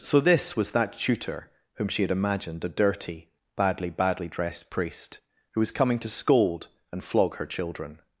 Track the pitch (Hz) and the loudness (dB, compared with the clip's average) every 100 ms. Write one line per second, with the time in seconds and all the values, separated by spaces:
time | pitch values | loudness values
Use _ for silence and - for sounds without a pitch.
0 | - 143 147 170 - - 101 120 107 - | 4 4 6 4 4 2 2 2 0 -2
1 | - 117 - 78 - _ _ - 101 - | 0 0 -2 -6 -10 _ _ -4 -2 0
2 | 92 92 101 98 85 82 87 80 101 95 | 0 0 0 0 -4 -6 -6 2 2 2
3 | - 82 _ _ _ - 98 92 87 82 | -6 -8 _ _ _ -2 0 0 -6 0
4 | 92 90 85 - 85 - - - 85 - | 0 0 -4 -4 -4 -4 -6 -4 -4 -6
5 | - - _ _ _ 113 110 - 127 120 | -8 -10 _ _ _ -2 -2 2 0 0
6 | 110 - - 131 98 85 - _ _ 92 | 0 0 4 4 4 0 -12 _ _ -10
7 | - 113 92 - 78 - 85 85 76 76 | -2 2 2 -2 -8 -4 -6 -6 -10 -14
8 | _ _ | _ _